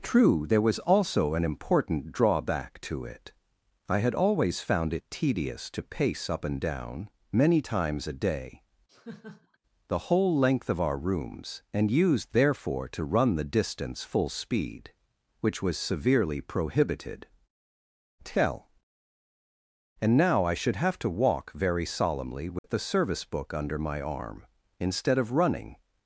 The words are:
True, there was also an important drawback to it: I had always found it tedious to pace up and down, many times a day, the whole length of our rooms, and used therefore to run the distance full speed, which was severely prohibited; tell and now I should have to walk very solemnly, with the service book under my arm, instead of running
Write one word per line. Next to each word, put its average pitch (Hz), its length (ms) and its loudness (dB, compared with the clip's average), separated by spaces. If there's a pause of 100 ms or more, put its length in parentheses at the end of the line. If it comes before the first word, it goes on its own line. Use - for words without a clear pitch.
True, 127 460 6
there 107 140 6
was 110 180 2
also 98 560 4
an 82 100 2
important 78 640 0
drawback 80 720 0
to 67 240 -6
it: - 280 -14 (540)
I 95 120 0
had 117 160 0
always 165 440 2
found 82 340 0
it 78 160 -6
tedious 123 640 -2
to - 120 -6
pace - 460 -4
up 82 140 -4
and 71 160 -2
down, 67 500 -6 (220)
many 156 300 4
times 78 480 -2
a 73 60 -6
day, 67 500 -4 (1200)
the 90 200 0
whole 180 300 4
length 131 320 4
of 90 100 0
our 73 180 0
rooms, 73 680 -4 (100)
and 104 180 2
used 151 420 2
therefore 92 560 0
to - 140 -6
run 101 320 2
the 76 100 0
distance 71 580 -2
full 87 260 -2
speed, 67 640 -6 (480)
which 107 220 -2
was 87 140 -2
severely 85 640 0
prohibited; 80 840 -2 (960)
tell - 460 -2 (1300)
and 113 160 4
now 147 280 4
I 87 80 0
should 104 220 -2
have 170 240 -2
to 113 100 -4
walk 90 440 -2
very 87 320 0
solemnly, 71 640 -4
with 92 200 -10
the 110 100 -2
service 131 460 -2
book - 280 -8
under 73 260 -4
my 76 220 -4
arm, 58 440 -8 (340)
instead 95 380 0
of 117 140 -2
running 107 460 -2 (280)